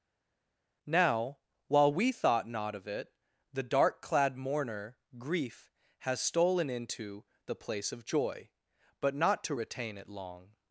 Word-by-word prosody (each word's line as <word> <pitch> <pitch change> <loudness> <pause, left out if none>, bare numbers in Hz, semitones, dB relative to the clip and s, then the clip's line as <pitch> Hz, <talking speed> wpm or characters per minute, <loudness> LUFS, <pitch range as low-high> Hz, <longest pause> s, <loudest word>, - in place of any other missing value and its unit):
Now, 145 -6 +3 0.3
while 145 0 +7
we 235 - +3
thought 115 - +2
not 105 -2 -4
of 100 0 -11
it, 100 - -6 0.4
the 135 0 -2
dark 135 +2 +3
clad 135 -2 +2
mourner, 125 -5 -4 0.2
Grief, 140 0 -4 0.3
has 130 -3 -2
stolen 170 0 +3
into 115 -4 -6 0.2
the - - -3
place 100 - -4
of 120 - -10
Joy, - - -1 0.5
but 140 0 +1
not 160 +4 +3
to 150 - -1
retain 115 -3 -5
it 100 - -14
long. 95 -1 -12
125 Hz, 140 wpm, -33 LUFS, 105-145 Hz, 0.5 s, while